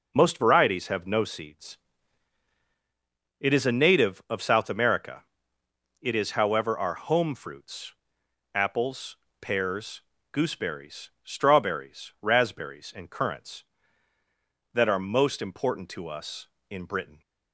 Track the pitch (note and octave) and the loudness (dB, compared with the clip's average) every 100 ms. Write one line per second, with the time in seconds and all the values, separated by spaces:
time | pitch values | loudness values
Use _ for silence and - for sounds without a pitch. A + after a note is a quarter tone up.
0 | _ B2 E3 - A2+ D#3 C3 F#2 - G2 | _ 4 4 4 6 6 6 0 -4 -6
1 | F2+ G#2+ G#2 - D2+ D2+ - - _ _ | 0 -2 -2 -6 -14 _ -20 -20 _ _
2 | _ _ _ _ _ _ _ _ _ _ | _ _ _ _ _ _ _ _ _ _
3 | _ _ _ _ C#3 C#3+ B2 A#2+ D#3+ F3+ | _ _ _ _ 2 2 2 2 4 4
4 | G#2+ F#2 _ A2 - A2+ G#2+ G2+ A#2+ F#2 | 2 0 _ -6 2 2 2 0 2 0
5 | - C2 _ _ _ _ _ _ _ _ | -4 -18 _ _ _ _ _ _ _ _
6 | B2+ A2 G2+ A#2+ G#2+ A2 G#2+ A2 F#2 E2 | -4 -2 -2 0 2 2 0 -2 -4 -6
7 | - E3 E3 B2+ - C#2 - - - _ | 0 0 0 -6 -12 -16 -16 -16 -16 _
8 | _ _ _ _ _ G2+ G2+ A#2+ B2+ C3 | _ _ _ _ _ -4 -2 -2 -4 -6
9 | - - _ _ - G2 F#2+ G2 A2 - | -16 -18 _ _ -4 -2 -2 -4 -10 -18
10 | _ _ _ C#3 D#3+ - F#2 D2 C#2+ - | _ _ _ -4 -4 -4 -6 -6 -14 -18
11 | - _ - - C#3 D3 G2+ D#2 C#2 - | -20 _ -16 0 6 6 4 -6 -8 -18
12 | - _ G#2 A#2+ A#2 - D2+ C#2+ - - | -20 _ 2 2 2 -4 -12 -12 -18 -16
13 | E2+ - A#2+ C#2 - - _ _ _ _ | -16 -4 -4 -4 -14 -20 _ _ _ _
14 | _ _ _ _ _ _ _ A#2+ A2+ F#2+ | _ _ _ _ _ _ _ 0 2 2
15 | F#2+ A#2+ C#3 - G2+ - B2 E2+ F2+ - | 0 2 2 -2 -10 -4 -4 -2 -10 -12
16 | E2 D2+ - - - _ _ G2 F2 G2 | -10 -10 -12 -16 -18 _ _ -12 -6 -6
17 | C#2+ D2+ _ _ _ | -6 -20 _ _ _